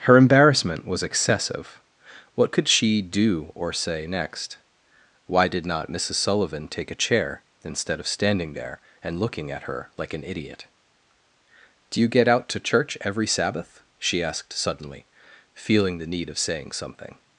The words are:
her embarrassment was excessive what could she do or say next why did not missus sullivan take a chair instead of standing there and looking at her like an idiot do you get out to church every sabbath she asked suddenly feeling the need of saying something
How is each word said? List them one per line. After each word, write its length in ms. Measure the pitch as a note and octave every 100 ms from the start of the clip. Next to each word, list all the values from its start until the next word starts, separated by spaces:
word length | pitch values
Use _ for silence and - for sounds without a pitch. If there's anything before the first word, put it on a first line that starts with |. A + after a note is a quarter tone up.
her 120 | - B2+
embarrassment 680 | C3 C3+ D3 C#3 F2+ D#2+ -
was 160 | F2+
excessive 760 | F2 - - G#2 - - - - _ _ - - _
what 180 | - B2
could 160 | - D3+
she 360 | - A2+ G#2+
do 480 | F#2 F#2+ A2 E2+ D2
or 180 | - E2+
say 360 | - - D#2+ D#2+
next 500 | F#2 D#2+ - - - _ _ _ _ _ _ -
why 200 | F2+ F2+
did 160 | F2+
not 280 | E2+ E2 D2+
missus 260 | F2 - -
sullivan 500 | - G#2 F2 D2+ D#2
take 220 | - D#2
a 100 | -
chair 440 | - A#2 D2+ C#2 _ _
instead 360 | D#2+ D#2 - D2+
of 80 | -
standing 460 | - G2+ G2 D#2+
there 260 | C#2+ B1 - _ _
and 160 | E2+ E2+
looking 320 | A#2 - D2
at 120 | C#2
her 280 | - B1+ - -
like 180 | D#2+
an 80 | D#2+
idiot 420 | D2+ F2 C#2 C#2 - _ _ _ _ _ _ _ _ _ _ _ _
do 100 | G#2
you 80 | A#2+
get 200 | B2 A#2+
out 200 | B2 -
to 120 | -
church 360 | - A#2 C#3+ -
every 240 | G2+ G#2 G#2+
sabbath 560 | - F2 G#2 - - _ _
she 260 | - F2+
asked 300 | E2 - -
suddenly 500 | - - D2+ D2 C#2 _ _ - - _
feeling 460 | - - G#2+ G2 E2+
the 140 | E2
need 180 | F2 D#2
of 80 | D2
saying 340 | - D#2+ C2+
something 440 | - C2+ - - - _